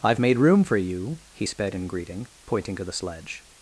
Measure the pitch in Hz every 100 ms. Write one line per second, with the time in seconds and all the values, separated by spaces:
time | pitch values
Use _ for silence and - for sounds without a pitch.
0 | 107 113 123 123 151 202 190 107 92 90
1 | 104 160 - - 107 - 101 92 90 90
2 | 85 90 120 - - 110 90 98 90 -
3 | 92 82 - - - -